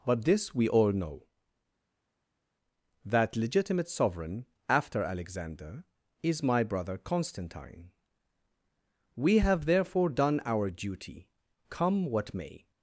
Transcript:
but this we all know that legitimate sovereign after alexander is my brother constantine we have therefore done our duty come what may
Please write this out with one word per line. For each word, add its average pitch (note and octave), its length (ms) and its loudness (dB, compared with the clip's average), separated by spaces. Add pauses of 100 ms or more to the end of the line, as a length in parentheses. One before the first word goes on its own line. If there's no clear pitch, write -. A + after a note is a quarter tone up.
but A#2+ 200 2
this F#3+ 300 2
we A#2 120 4
all G#2+ 240 6
know F2+ 360 -4 (1800)
that A2+ 320 2
legitimate F3 520 0
sovereign F#2 580 -2 (220)
after B2 340 2
alexander F2 840 -8 (380)
is D#3+ 220 -2
my A#2+ 200 2
brother F#2 340 -4
constantine F2+ 920 -6 (1200)
we F3 220 4
have F#3+ 280 2
therefore F3+ 440 2
done C#3+ 360 2
our G#2+ 240 0
duty F2+ 600 -10 (400)
come F#3+ 360 0
what A2 280 -2
may D#2+ 320 -10 (160)